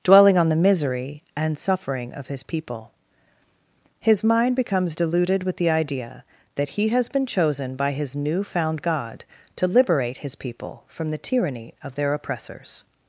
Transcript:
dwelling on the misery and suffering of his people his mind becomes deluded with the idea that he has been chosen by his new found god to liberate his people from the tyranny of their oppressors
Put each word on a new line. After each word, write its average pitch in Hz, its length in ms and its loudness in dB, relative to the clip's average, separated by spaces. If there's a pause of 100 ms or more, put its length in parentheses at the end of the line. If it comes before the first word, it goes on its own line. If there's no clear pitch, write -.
dwelling 196 320 8
on 165 140 4
the 160 60 2
misery 147 680 0 (140)
and 156 220 0
suffering 131 560 -2
of 139 100 -10
his 139 160 -6
people 117 500 -6 (1080)
his 220 240 2
mind 226 320 2
becomes 185 400 0
deluded 175 500 0
with 185 140 -4
the 170 100 0
idea 131 560 -2 (320)
that 143 140 -2
he 208 180 -2
has 240 220 0
been 269 160 0
chosen 143 500 0
by 139 160 0
his 139 240 -4
new 151 260 -2
found 160 380 -2
god 131 460 -6 (300)
to 180 120 0
liberate 165 500 2
his - 180 -4
people - 520 -10
from 160 220 -6
the 151 80 -4
tyranny 135 560 -2 (100)
of 135 120 -10
their 143 180 0
oppressors - 720 -6 (220)